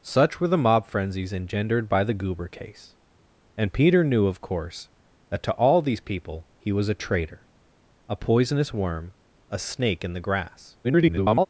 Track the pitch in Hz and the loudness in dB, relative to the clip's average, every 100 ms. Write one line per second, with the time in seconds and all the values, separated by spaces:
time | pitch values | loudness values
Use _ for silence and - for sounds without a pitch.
0 | - 127 151 - 175 175 117 113 - 104 | 0 2 2 2 0 2 4 2 2 -4
1 | 98 95 92 95 90 104 110 117 107 95 | -2 -4 -4 -6 -4 -4 0 0 2 0
2 | 104 101 95 87 87 - - - - _ | 2 -2 -4 -4 -8 -12 -18 -18 -20 _
3 | _ _ _ _ _ - 104 - 156 180 | _ _ _ _ _ -4 -4 2 4 4
4 | 156 120 98 90 - 90 87 - - _ | 4 4 2 0 -6 -6 -6 -14 -20 _
5 | _ _ _ 98 - - 123 175 143 110 | _ _ _ -6 -4 2 4 4 2 -4
6 | - 92 - 78 - _ 104 101 104 104 | -4 -8 -6 -12 -14 _ -2 0 0 -4
7 | - 92 80 - _ _ _ _ _ _ | -2 -2 -2 -10 _ _ _ _ _ _
8 | - 104 - 117 123 143 147 110 92 82 | -10 -6 2 2 2 0 -2 -2 -4 -4
9 | 85 - _ _ _ 101 - - 120 87 | -10 -18 _ _ _ -10 -8 -2 -2 -2
10 | 92 90 87 98 85 - - _ 123 165 | -6 -6 -2 -2 -4 -14 -20 _ 0 4
11 | 165 85 98 120 | 4 2 2 2